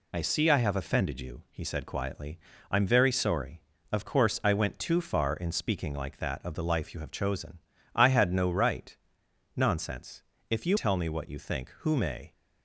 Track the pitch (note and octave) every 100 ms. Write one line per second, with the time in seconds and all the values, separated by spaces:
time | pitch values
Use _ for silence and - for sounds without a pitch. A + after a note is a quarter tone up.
0 | _ E2+ - - D#3 C#3 A2+ F#2+ - B2+
1 | F2+ C2+ B1+ A#1+ - - E2 D2 C#2 C#2
2 | C2 - D2 D#2+ - - - G2+ G2 A#2+
3 | C3 - A2 D#2+ C2 D2+ _ _ _ G#2+
4 | - C#3 A2+ - G#2 G2+ G#2 - - E3+
5 | - E2 C#2+ - F2 - - G2 D#2+ C#2+
6 | C#2 - D2+ C#2 F2+ D#2 E2+ E2 D#2+ D#2+
7 | D2+ - G2+ G2 D#2 - _ _ _ -
8 | B2+ C3 F#2+ F#2 F2+ F2 A#2+ D2 - -
9 | _ _ _ _ _ - B2+ E2 - B1+
10 | - - _ _ _ A2+ E3+ G3 A2 F#2
11 | E2 D#2 - C#2+ - C#2+ B1+ - D#3 D3+
12 | D#2+ A#1 - _ _ _